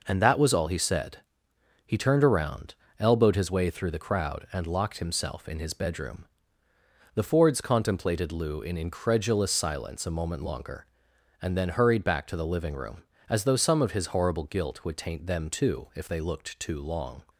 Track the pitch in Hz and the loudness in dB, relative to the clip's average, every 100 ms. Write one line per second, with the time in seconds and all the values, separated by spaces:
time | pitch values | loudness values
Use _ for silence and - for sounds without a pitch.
0 | - 95 110 139 147 90 80 87 - 82 | 0 4 4 6 4 4 2 -2 0 -2
1 | - - _ _ _ _ _ _ _ 113 | -2 -12 _ _ _ _ _ _ _ -2
2 | 135 143 143 95 76 - - - _ _ | 2 6 6 6 0 -6 -16 -20 _ _
3 | 107 117 113 98 90 92 90 - 92 78 | 4 8 6 6 2 2 0 0 -4 -4
4 | - 98 73 - - 95 85 90 107 - | -2 0 0 -6 -6 -6 -2 -2 -2 -4
5 | 85 - - - - 80 82 - 85 80 | -4 -4 -6 -8 -8 -6 -6 -4 -4 -4
6 | 65 - - _ _ _ _ _ _ _ | -8 -10 -18 _ _ _ _ _ _ _
7 | _ - - 156 165 131 - 120 110 95 | _ -4 2 6 6 4 2 2 2 0
8 | 92 85 85 82 80 76 - 87 82 - | 0 -2 -2 -4 -4 -4 -6 -4 -6 -4
9 | - 113 104 104 98 - 80 73 52 - | 2 2 4 2 2 0 -2 -4 -8 -8
10 | 90 82 85 80 76 78 - 67 - _ | -6 -4 -4 -4 -6 -8 -10 -14 -16 _
11 | _ _ _ _ 92 92 92 85 120 113 | _ _ _ _ -4 -2 -2 2 4 4
12 | 95 76 - 85 82 87 80 69 57 71 | 2 -2 -4 -4 -2 -2 -4 -6 -10 -12
13 | _ _ - 110 135 131 - 160 123 101 | _ _ -2 0 2 2 4 4 2 0
14 | 85 92 90 82 73 98 76 - 87 78 | -2 2 2 0 -4 -4 -4 -6 -8 -6
15 | - 82 85 87 78 - 135 71 - 80 | -8 -8 -4 -4 -4 0 0 0 -8 -12
16 | - 82 80 80 - - - 76 73 82 | -6 -4 -2 -4 -8 -10 -6 -6 -4 -4
17 | 65 62 - | -6 -10 -18